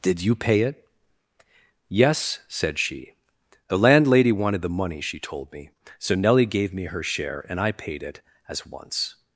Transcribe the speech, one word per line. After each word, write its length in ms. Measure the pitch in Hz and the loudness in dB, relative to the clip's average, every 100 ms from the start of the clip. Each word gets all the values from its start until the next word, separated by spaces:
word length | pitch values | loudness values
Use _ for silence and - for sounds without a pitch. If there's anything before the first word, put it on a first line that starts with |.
"Did 200 | 92 87 | -2 0
you 140 | 95 | 0
pay 260 | 117 - 107 | 0 2 2
it?" 260 | 120 - _ _ _ _ _ _ _ _ _ _ _ | 2 -4 _ _ _ _ _ _ _ _ _ _ _
"Yes," 520 | 95 131 156 - - _ | 4 4 4 -4 -8 _
said 320 | - 80 76 | -6 -4 -4
she. 340 | - 69 62 _ _ _ _ _ _ | -6 -8 -16 _ _ _ _ _ _
"The 100 | 95 | 4
landlady 540 | 117 147 147 127 120 | 6 6 6 4 4
wanted 300 | 101 104 98 | 2 -2 -2
the 80 | 87 | -4
money, 320 | 87 92 78 | -4 -4 -6
she 180 | - 76 | -10 -10
told 320 | - 73 67 | -12 -12 -12
me. 180 | 73 71 _ - - | -16 -20 _ -20 -12
So 160 | - | -2
Nellie 300 | 95 104 127 | 2 4 4
gave 280 | 113 101 101 | 4 0 -2
me 120 | 92 | -6
her 180 | 87 87 | -8 -8
share, 420 | 78 - 73 71 - | -6 -6 -6 -8 -8
and 120 | 90 | -2
I 120 | 107 | -2
paid 320 | 104 - 76 | -4 -10 -10
it 180 | 71 - _ _ - | -12 -14 _ _ -12
as 180 | - | -12
once." 500 | - - - - - - _ | -10 -18 -10 -6 -8 -10 _